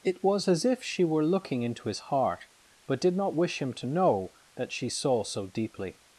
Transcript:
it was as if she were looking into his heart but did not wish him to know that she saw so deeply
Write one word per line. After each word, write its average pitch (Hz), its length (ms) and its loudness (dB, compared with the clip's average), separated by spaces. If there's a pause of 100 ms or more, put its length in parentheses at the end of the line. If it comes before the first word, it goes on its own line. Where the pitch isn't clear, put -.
it 180 200 0
was 196 240 2
as 175 180 4
if 247 160 2
she - 220 -2
were 156 200 2
looking 160 380 0
into 120 260 -4
his 104 120 -4
heart 117 480 0 (400)
but 135 140 0
did 180 140 4
not 196 200 0
wish 170 260 0
him 131 140 -2
to - 120 -6
know 135 460 2 (240)
that 123 160 -4
she - 160 -6
saw 120 360 0
so 98 240 -6
deeply 95 520 -6 (180)